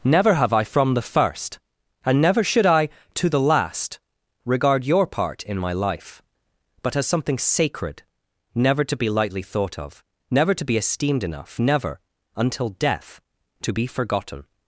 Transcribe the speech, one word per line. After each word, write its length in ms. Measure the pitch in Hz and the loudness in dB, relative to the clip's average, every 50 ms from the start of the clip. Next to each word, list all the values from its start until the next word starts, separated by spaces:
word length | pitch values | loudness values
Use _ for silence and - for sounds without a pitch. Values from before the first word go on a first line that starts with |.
| - | 4
Never 300 | 127 151 175 202 220 185 | 4 4 4 4 4 4
have 180 | 151 131 104 | 4 2 2
I 120 | 113 110 110 | 2 0 0
from 320 | - - 147 135 135 127 | 2 0 2 2 2 2
the 60 | 123 | 0
first, 580 | - - - 160 127 87 73 - - - - - _ _ _ _ _ _ _ _ _ | -2 0 2 2 2 2 -2 -6 -12 -12 -12 -16 _ _ _ _ _ _ _ _ _
and 160 | 135 131 139 | 2 4 4
never 240 | 151 170 196 233 202 | 4 4 4 2 0
should 220 | - - 240 202 | 2 2 2 4
I 240 | 185 165 160 156 147 - - _ _ _ | 4 4 4 2 -2 -6 -18 _ _ _
to 160 | - - 170 | -2 -2 0
the 100 | 147 139 | 2 2
last, 600 | 135 143 160 135 90 82 - - - - - - _ _ _ _ _ _ _ _ _ | 2 4 2 2 0 -2 -6 -8 -10 -10 -12 -16 _ _ _ _ _ _ _ _ _
regard 380 | 120 123 127 147 139 139 135 123 | -2 0 2 2 2 2 2 0
your 220 | 135 160 190 190 | 2 2 2 2
part 380 | - - - 95 80 67 - - | 0 -2 -4 -4 -4 -4 -10 -8
in 160 | 107 101 95 | -6 -4 -2
my 140 | 90 90 87 | -2 -2 -2
life, 500 | 92 101 98 87 82 - - - - _ _ _ _ _ _ _ _ _ _ _ _ | -2 -2 -2 -4 -4 -10 -20 -20 -20 _ _ _ _ _ _ _ _ _ _ _ _
but 140 | - 127 - | -6 -4 -2
as 100 | 143 135 | -2 -2
something 320 | - - 160 - - 135 | 0 -2 -2 0 -2 -4
sacred, 640 | - - - - - 165 147 - - - 78 73 - _ _ _ _ _ _ _ _ _ _ _ | -2 -2 -2 0 0 0 -2 -2 -6 -8 -8 -8 -12 _ _ _ _ _ _ _ _ _ _ _
never 280 | 117 123 135 135 143 143 | 2 2 2 2 2 0
to 120 | - 147 | -2 -2
be 140 | 127 120 110 | -2 -2 -2
lightly 340 | 107 107 107 101 92 98 90 | 0 0 -2 0 -4 -8 -8
thought 340 | - - 107 101 92 - | -4 -2 -2 -2 -2 -4
of, 260 | - 73 71 - - _ _ _ _ _ _ | -10 -12 -12 -14 -20 _ _ _ _ _ _
never 240 | 120 131 156 180 190 | 0 2 2 2 0
to 100 | - 151 | -2 -2
be 100 | - 117 | -2 -2
esteemed 480 | 110 - - - - 147 143 143 127 104 | -2 -2 -4 -4 -2 -2 0 0 -2 -2
enough, 360 | 85 78 71 71 - - - | -4 -6 -10 -12 -12 -4 0
never, 400 | 117 131 147 147 - 82 71 - _ _ _ _ _ _ _ | 0 2 2 0 -2 -6 -10 -10 _ _ _ _ _ _ _
until 340 | 110 117 127 - - 127 117 | -2 -2 -2 -2 -2 -6 -6
death, 520 | 95 _ 147 143 104 73 - - - - _ _ _ _ _ _ _ _ | -4 _ -2 -2 -2 -2 -8 -18 -20 -20 _ _ _ _ _ _ _ _
to 120 | - - | -6 -4
be 160 | 101 101 120 | -2 -2 -4
forgotten. 580 | 123 - - 123 104 107 98 - - 80 69 69 _ _ _ _ | -4 -4 -6 -2 -2 -2 -4 -4 -6 -14 -14 -16 _ _ _ _